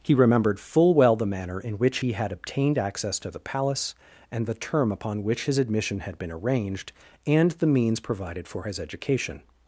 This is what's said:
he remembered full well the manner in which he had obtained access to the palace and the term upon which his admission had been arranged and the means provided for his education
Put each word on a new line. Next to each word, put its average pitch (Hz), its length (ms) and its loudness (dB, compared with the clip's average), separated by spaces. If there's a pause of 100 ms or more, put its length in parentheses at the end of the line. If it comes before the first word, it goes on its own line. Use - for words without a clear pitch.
he - 120 2
remembered 117 460 6
full 175 340 4
well 127 220 8
the 110 100 -4
manner 92 340 -6
in 107 180 -6
which 127 220 0
he 123 160 -2
had 104 180 -4
obtained 139 480 -2
access 98 420 -4
to 95 100 -8
the 87 80 -12
palace 139 560 -4 (360)
and 113 160 -4
the 110 80 -4
term 123 380 0
upon 104 320 -6
which 113 200 -2
his 139 140 0
admission 107 420 -2
had - 180 -10
been 87 120 -8
arranged 98 640 -4 (340)
and 160 260 4
the 170 140 0
means 117 340 2
provided 87 460 -8
for 92 180 -10
his 104 140 -6
education 85 640 -4 (240)